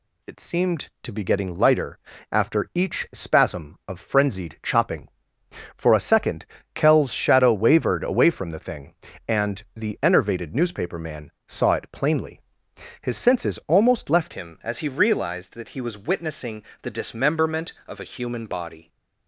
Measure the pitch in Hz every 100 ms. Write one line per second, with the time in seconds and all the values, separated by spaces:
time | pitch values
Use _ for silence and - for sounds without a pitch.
0 | _ _ - - - 170 180 165 - _
1 | - 104 95 98 95 87 123 113 73 -
2 | - - - 107 101 104 95 175 185 -
3 | - - - 147 131 90 73 - - 92
4 | - 139 143 95 82 - - 123 113 78
5 | 67 _ _ _ _ - - - 123 110
6 | - 220 - 82 - - _ - 156 156
7 | 139 - - 131 123 107 113 156 113 90
8 | 80 98 160 - 87 78 - 76 76 _
9 | - - - 110 104 98 - - 110 -
10 | 165 160 104 92 82 107 175 180 90 85
11 | 82 78 73 _ - - 110 85 - -
12 | 139 151 73 - _ _ _ - - -
13 | - 120 240 262 107 92 - 175 233 247
14 | - 170 - - 85 80 - 123 151 131
15 | 214 160 90 90 110 113 113 135 123 104
16 | 104 - 165 - 123 110 - - 123 113
17 | 107 113 135 160 160 160 170 - - 101
18 | 95 - 120 120 110 92 85 82 _ _
19 | _ _